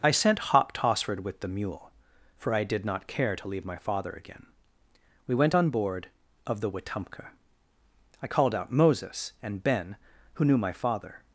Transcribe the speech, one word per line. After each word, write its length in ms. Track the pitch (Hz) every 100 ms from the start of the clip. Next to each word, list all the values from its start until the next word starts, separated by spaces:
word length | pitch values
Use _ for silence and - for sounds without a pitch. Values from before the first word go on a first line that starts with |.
I 60 | 151
sent 300 | 147 214 214
Hop 320 | - 139 -
Tossford 480 | - 120 107 - 98
with 220 | 95 -
the 60 | 92
mule, 440 | 95 101 76 - - _ _ - _
for 180 | 135
I 80 | 110
did 220 | 101 107
not 240 | 104 95 -
care 260 | - 120
to 140 | 95 98
leave 160 | 95
my 120 | 90 87
father 340 | - 98 87
again. 340 | - - - - _ _ _ _ _ _ _ -
We 80 |
went 220 | 123 151
on 160 | 180 170
board 380 | 120 101 92 - _ _ _
of 160 | - 104
the 80 | 104
Wetumpka. 600 | 92 - - - - - _ _ _ _ _ _ _ _ _
I 60 | -
called 280 | - 135
out 160 | 104 92
Moses, 640 | 127 160 131 92 - - _
and 220 | 107 98
Ben, 320 | 139 117 87 101 - - -
who 100 | -
knew 140 | 147 131
my 160 | 98
father. 480 | 87 123 107 85 - _